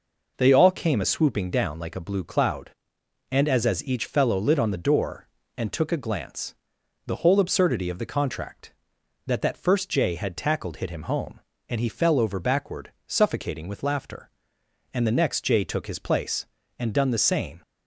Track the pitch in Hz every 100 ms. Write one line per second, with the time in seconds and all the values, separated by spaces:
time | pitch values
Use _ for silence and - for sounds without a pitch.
0 | _ _ _ - 131 131 185 185 170 120
1 | 92 - 156 107 90 123 92 80 85 92
2 | 85 98 87 - 120 73 - _ _ _
3 | _ _ _ 135 147 131 110 92 - 123
4 | - 151 131 98 110 151 110 90 135 143
5 | 78 - _ _ _ - 110 - 156 160
6 | 113 95 57 - - _ _ _ _ _
7 | - - 170 202 180 - 180 110 87 87
8 | 113 143 139 - 76 - - _ _ _
9 | _ _ - 120 135 - - 196 - 143
10 | 107 82 101 90 147 156 90 82 90 82
11 | 76 139 80 - _ _ _ 117 117 -
12 | 170 147 110 95 107 139 - 76 67 _
13 | _ - 214 - - 78 85 101 139 143
14 | - - - _ _ _ _ _ _ 127
15 | 117 127 170 - - 117 92 98 - 87
16 | - 160 - - - _ _ - 117 110
17 | 135 113 - 175 78 78 _ _